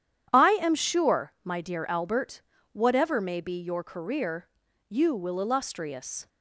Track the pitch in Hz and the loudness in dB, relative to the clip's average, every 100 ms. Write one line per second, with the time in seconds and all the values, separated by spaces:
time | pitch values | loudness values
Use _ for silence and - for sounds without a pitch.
0 | _ _ _ 254 330 415 330 311 - 349 | _ _ _ 6 8 6 2 0 0 2
1 | 302 151 139 _ 180 175 170 170 156 170 | 4 2 0 _ -6 -6 -4 -6 -4 -4
2 | 170 233 - - _ _ _ 208 240 254 | -2 -2 -4 -12 _ _ _ 0 2 4
3 | 320 254 185 175 165 180 175 175 - 180 | 2 0 -2 -4 -6 -8 -4 -6 -6 -10
4 | 165 294 185 165 _ _ _ _ _ 214 | -6 -4 -4 -6 _ _ _ _ _ 0
5 | 330 233 175 180 202 269 262 - 156 131 | 2 0 -4 -2 -2 -2 -4 -8 -8 -8
6 | - - - _ | -12 -14 -16 _